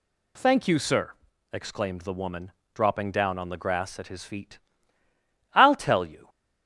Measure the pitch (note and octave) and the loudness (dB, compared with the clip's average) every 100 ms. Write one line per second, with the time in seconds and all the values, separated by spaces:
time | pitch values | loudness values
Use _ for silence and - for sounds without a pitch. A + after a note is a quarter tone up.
0 | _ _ _ - B3+ C4 - D#3 - B2 | _ _ _ -2 2 2 2 0 2 0
1 | - - _ _ _ G#2+ - - G2+ F2+ | 0 -14 _ _ _ -12 -10 -4 -4 -4
2 | F#2 F#2 F#2 F2 F#2 _ _ - G#2+ G#2+ | -8 -6 -6 -8 -12 _ _ 0 0 0
3 | G2+ G2 G2 F#2 F2+ F2 G2 F2+ F#2+ - | -2 0 0 -2 -6 -6 -2 -2 -4 -10
4 | F#2+ F#2 - G#2 F#2+ - _ _ _ _ | -14 -14 -12 -12 -14 -20 _ _ _ _
5 | _ _ _ _ _ F#3+ C4+ C#4 - G#2 | _ _ _ _ _ 6 6 6 2 0
6 | E2+ D2+ - _ _ _ | 0 -10 -20 _ _ _